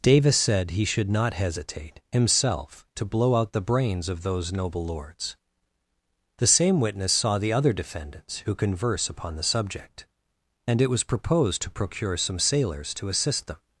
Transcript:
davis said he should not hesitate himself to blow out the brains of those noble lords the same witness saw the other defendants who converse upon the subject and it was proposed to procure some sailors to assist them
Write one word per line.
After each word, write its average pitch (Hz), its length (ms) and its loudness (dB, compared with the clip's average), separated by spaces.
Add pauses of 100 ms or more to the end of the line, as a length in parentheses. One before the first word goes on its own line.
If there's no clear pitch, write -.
davis 143 340 6
said 92 360 2
he 98 120 0
should 101 260 0
not 110 260 0
hesitate 80 640 -6 (100)
himself 117 840 2
to - 100 -4
blow 117 300 2
out 113 180 0
the 110 80 0
brains 98 480 0
of 87 140 -6
those 90 280 -2
noble 90 320 -2
lords 80 540 -8 (1000)
the 120 100 2
same 180 340 4
witness 98 320 -2
saw 104 240 0
the 107 160 0
other 135 180 4
defendants 82 680 -8
who 104 160 -4
converse 101 540 -2
upon 82 260 -10
the 78 80 -6
subject - 640 -4 (580)
and 120 160 2
it 131 80 4
was 123 140 0
proposed 127 580 0
to - 80 -6
procure 95 480 -4
some 92 220 -4
sailors 87 560 -2
to 98 140 -6
assist - 360 -2
them - 120 -10 (240)